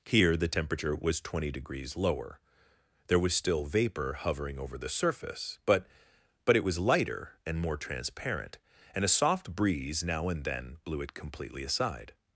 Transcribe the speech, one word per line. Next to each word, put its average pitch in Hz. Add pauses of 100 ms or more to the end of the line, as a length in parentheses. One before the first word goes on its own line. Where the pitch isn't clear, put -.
Here 92
the 82
temperature 78
was 82
twenty 78
degrees 67
lower; 80 (640)
there 90
was 90
still 78
vapor 73
hovering 71
over 67
the -
surface, -
but 95 (560)
but 117
it 104
was 90
lighter 113
and 82
more 80
transparent, 71 (380)
and 98
a 95
soft 156
breeze 78
now 82
and 82
then 64
blew 78
it 71
completely 69
aside. 67 (220)